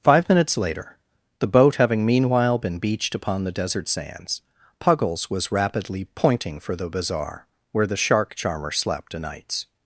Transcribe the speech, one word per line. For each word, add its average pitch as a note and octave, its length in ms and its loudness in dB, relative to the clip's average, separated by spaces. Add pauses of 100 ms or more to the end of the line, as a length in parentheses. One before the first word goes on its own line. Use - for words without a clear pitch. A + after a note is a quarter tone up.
Five D3+ 260 6
minutes F3 280 4
later, F2 400 -4 (400)
the A#2+ 100 0
boat C3 280 6
having A2 320 2
meanwhile B2 500 2
been F2+ 220 -4
beached G#2+ 340 -2
upon F#2+ 300 -4
the F#2 80 -2
desert F#2 360 -4
sands, - 540 -8 (380)
Puggles A#2 500 0
was F#2+ 220 -4
rapidly G2 540 -2 (100)
"pointing" A2+ 440 0
for - 160 -6
the F2 140 -6
bazaar, E2 560 -6 (260)
where G#2+ 140 2
the G2+ 100 -4
shark G#2+ 380 0
charmer D2+ 380 -4
slept - 420 -6
o' E2 60 -8
nights. - 480 -10 (180)